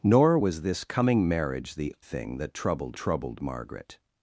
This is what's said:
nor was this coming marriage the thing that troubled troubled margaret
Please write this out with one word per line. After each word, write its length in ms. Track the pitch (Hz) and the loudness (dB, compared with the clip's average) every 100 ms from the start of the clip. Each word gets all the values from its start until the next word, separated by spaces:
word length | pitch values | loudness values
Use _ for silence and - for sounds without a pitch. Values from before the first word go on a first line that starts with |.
nor 360 | 104 120 156 165 | 8 8 8 4
was 240 | 101 80 | 2 0
this 240 | 90 90 | -4 -4
coming 420 | - - 123 117 85 | -4 0 2 4 2
marriage 480 | 82 73 65 64 | 0 -2 -4 -8
the 200 | - 73 - | -8 -8 -8
thing 380 | - 69 55 65 | -10 -8 -8 -8
that 160 | 73 | -10
troubled 440 | - 95 73 65 | -6 -4 -4 -6
troubled 460 | - - 80 65 58 | -6 -4 -4 -4 -8
margaret 580 | 71 62 57 50 - - _ _ | -8 -8 -12 -14 -16 -20 _ _